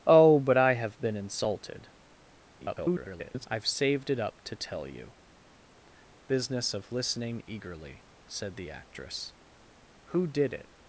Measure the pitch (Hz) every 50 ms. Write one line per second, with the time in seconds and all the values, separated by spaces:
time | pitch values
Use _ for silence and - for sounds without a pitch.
0 | - - 165 160 160 160 156 143 135 131 127 127 131 131 127 117 117 110 - -
1 | - 113 107 104 98 101 - - 113 107 101 85 - - - - - - - -
2 | - - - - - - - - - - - - - - - - 85 165 180 170
3 | 65 98 92 85 - - - 127 - - 110 113 - - - - 139 139 143 139
4 | 135 - 139 120 107 - - - - - - - - - - 82 71 69 67 60
5 | 62 - - - - - - - - - - - - - - - - - - -
6 | - - - - - - 135 131 123 - 131 123 120 - - 101 95 - 120 123
7 | 123 - - 120 117 117 117 113 - - 113 104 - 92 87 78 78 69 - -
8 | - - - - - - - - 107 101 92 95 90 78 73 67 - - - -
9 | 65 - - - - - - - - - - - - - - - - - - -
10 | - - - 175 185 160 139 147 143 127 101 - - - - - -